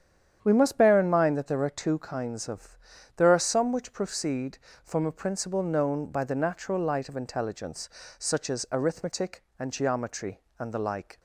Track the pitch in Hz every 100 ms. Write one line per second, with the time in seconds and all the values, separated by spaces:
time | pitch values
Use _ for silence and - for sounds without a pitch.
0 | _ _ _ _ 214 220 269 - 220 202
1 | 180 170 160 143 139 139 143 - 160 156
2 | - 135 120 113 - 104 - - - -
3 | - - 175 175 - 226 240 247 - -
4 | 196 - 156 131 131 - - - - 165
5 | 160 - 190 190 185 190 180 156 143 143
6 | 147 139 135 135 160 175 - 190 165 143
7 | 135 139 123 131 113 - 92 78 - -
8 | - - - 156 - 123 - 135 147 -
9 | 175 - 185 - _ _ 131 - 135 123
10 | 117 - 101 95 _ _ 117 110 104 101
11 | - -